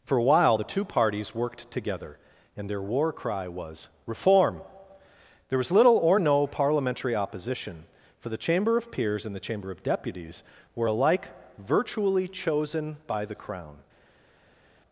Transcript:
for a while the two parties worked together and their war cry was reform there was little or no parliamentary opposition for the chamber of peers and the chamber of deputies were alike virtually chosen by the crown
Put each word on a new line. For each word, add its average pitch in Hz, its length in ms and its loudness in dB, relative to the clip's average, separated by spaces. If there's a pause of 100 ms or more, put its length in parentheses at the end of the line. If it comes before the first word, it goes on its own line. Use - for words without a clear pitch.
for 135 140 2
a 117 60 2
while 135 340 6
the 104 100 -2
two - 200 -2
parties 107 500 0
worked - 360 -6
together 95 480 -6 (380)
and 101 120 -8
their 101 120 -4
war 135 320 -2
cry 101 340 -6
was 87 420 -10 (180)
reform 127 560 4 (880)
there 131 100 0
was 127 120 -2
little 233 260 8
or 175 220 4
no 147 300 4
parliamentary 135 680 0
opposition 98 720 -4 (340)
for - 100 -10
the 110 80 -4
chamber 208 400 0
of 233 140 -4
peers 107 340 -2
and 101 100 -6
the 95 60 -8
chamber 101 300 -6
of 90 120 -12
deputies 131 600 -4 (320)
were 113 140 0
alike 131 420 2 (300)
virtually 190 680 0
chosen 151 720 -4 (100)
by 107 180 -2
the 104 100 -8
crown 78 480 -12 (1080)